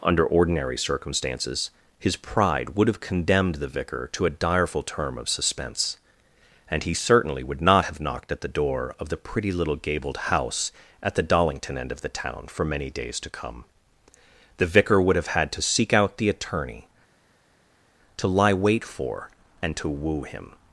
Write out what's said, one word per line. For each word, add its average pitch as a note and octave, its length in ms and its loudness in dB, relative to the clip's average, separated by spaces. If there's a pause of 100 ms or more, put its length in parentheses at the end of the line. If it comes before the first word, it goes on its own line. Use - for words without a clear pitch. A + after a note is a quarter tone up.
Under E2+ 220 4
ordinary E2 520 2
circumstances C2 920 -4 (280)
his F#2 160 0
'pride' D2 560 0
would G#2+ 160 4
have A2+ 120 0
condemned F#2 560 2
the C#2+ 120 -6
vicar C2 460 -6
to - 120 0
a E2+ 60 4
direful E2+ 520 0
term C2+ 360 -6
of A#1 100 -8
suspense, - 720 -4 (720)
and D2+ 140 0
he F2 100 -2
certainly D2+ 500 2
would C#2 160 -6
not F2+ 260 6
have D2+ 140 -10
knocked C#2 320 -6
at D2 80 -6
the - 80 -6
door C2+ 500 -2
of D#2+ 120 -8
the - 80 -2
pretty G#2 340 -4
little D#2+ 240 0
gabled C#2+ 400 -4
house - 560 -2 (300)
at G2+ 140 -4
the E2+ 80 2
Dollington D#2 540 0
end B1+ 140 -8
of B1+ 100 -8
the - 80 -6
town - 380 -8
for - 160 -4
many D2 260 -2
days A#1+ 320 -8
to - 80 -12
come. - 360 -12 (920)
The F#2 100 2
vicar G2 360 6
would F#2 160 6
have F#2+ 100 -2
had D#2+ 260 0
to D#2+ 80 -6
seek - 300 0
out G#2 240 4
the G#2 140 2
attorney, C2+ 580 -6 (1300)
to G#2 100 -2
lie G2 260 4
wait G#2 300 2
for - 480 -8 (300)
and E2 160 -2
to D#2+ 120 -2
woo D2 320 -2
him. - 340 -12 (160)